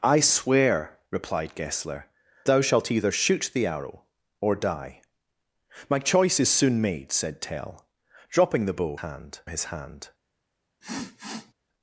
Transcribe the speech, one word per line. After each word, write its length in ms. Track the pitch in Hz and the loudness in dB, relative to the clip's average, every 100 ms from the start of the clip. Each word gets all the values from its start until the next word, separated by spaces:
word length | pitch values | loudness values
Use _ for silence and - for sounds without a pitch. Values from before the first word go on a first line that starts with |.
"I 160 | 123 151 | 4 4
swear," 760 | - - - 131 131 85 78 - _ | 4 2 4 4 6 2 -2 -14 _
replied 420 | 92 - 85 80 | -6 -2 -4 -4
Gessler, 520 | - 76 - 80 71 - _ _ _ - | -6 -6 -6 -6 -10 -12 _ _ _ 2
"thou 160 | 135 | 2
shalt 280 | 135 120 - | 4 2 2
either 220 | 113 98 | 0 0
shoot 400 | - - 190 - | 0 0 0 0
the 140 | 135 101 | -2 -2
arrow, 360 | 76 67 - _ _ _ _ | -4 -8 -14 _ _ _ _
or 160 | 104 98 | -2 0
die!" 460 | 101 78 65 - _ _ _ _ _ _ _ - - | -2 -4 -10 -16 _ _ _ _ _ _ _ -20 -4
"My 100 | 139 | -2
choice 400 | 139 185 185 - | 2 4 4 2
is 100 | 127 | 2
soon 300 | - 135 117 | 4 4 4
made," 320 | 107 78 67 | 0 -2 -4
said 300 | - 80 73 | -4 -4 -8
Tell, 480 | - 76 - - _ _ _ - _ | -10 -10 -10 -16 _ _ _ -20 _
dropping 340 | - 180 135 | 2 4 2
the 100 | 98 | 0
bow 220 | 90 82 73 | 0 -4 -4
hand 440 | 85 69 71 - - | -10 -10 -16 -18 -10
his 180 | 80 | -8
hand. 440 | - 80 69 71 - _ _ _ _ _ _ _ - 277 247 _ - 226 - _ _ _ | -8 -10 -12 -16 -20 _ _ _ _ _ _ _ -12 -12 -12 _ -14 -14 -16 _ _ _